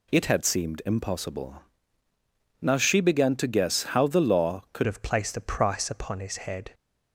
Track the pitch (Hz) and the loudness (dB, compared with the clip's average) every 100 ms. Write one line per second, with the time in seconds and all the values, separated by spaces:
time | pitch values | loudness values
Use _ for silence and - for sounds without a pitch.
0 | _ 170 - 98 - 92 82 78 - 110 | _ 0 2 0 2 -2 -2 -4 -2 -2
1 | - 90 - 71 67 - _ _ _ _ | -2 -6 -6 -8 -10 -14 _ _ _ _
2 | _ _ _ _ _ _ 127 135 - 196 | _ _ _ _ _ _ 0 2 4 4
3 | 180 143 131 131 131 110 87 - - 127 | 4 4 2 2 0 2 2 -2 0 2
4 | 147 170 139 92 82 95 _ - 123 - | 4 4 4 4 4 -2 _ -4 -4 -2
5 | - 113 101 - - - 107 95 - - | -2 -2 -2 -8 -8 0 0 0 -6 -6
6 | - 95 95 - - 95 - _ _ _ | -8 -8 -8 -10 -8 -10 -10 _ _ _
7 | _ | _